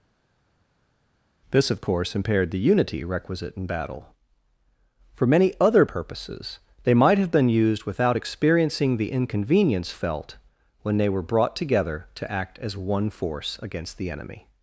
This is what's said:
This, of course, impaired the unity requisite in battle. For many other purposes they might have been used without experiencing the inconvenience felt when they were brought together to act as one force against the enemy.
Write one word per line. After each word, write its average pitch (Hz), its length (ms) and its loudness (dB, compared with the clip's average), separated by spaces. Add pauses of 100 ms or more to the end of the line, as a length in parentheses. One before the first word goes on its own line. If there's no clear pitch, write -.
(1500)
This, 135 200 2
of 98 100 -2
course, 90 340 -2
impaired 95 360 0
the 95 80 -4
unity 101 460 0
requisite 90 520 -8
in 95 100 -6
battle. 80 480 -8 (1000)
For 123 120 2
many 170 340 4
other 196 240 6
purposes - 800 -6 (240)
they 123 100 4
might 151 240 6
have 190 120 0
been 139 200 4
used 110 340 2
without 123 340 0
experiencing 151 800 0
the 107 160 -2
inconvenience 123 760 0
felt - 460 -6 (460)
when 107 140 0
they 104 140 2
were 95 120 -2
brought 113 320 0
together 98 600 -2
to - 180 -10
act 95 280 -8
as 104 140 -8
one 101 360 -2
force 78 500 -8
against 85 360 -10
the 90 140 -6
enemy. 57 380 -12 (140)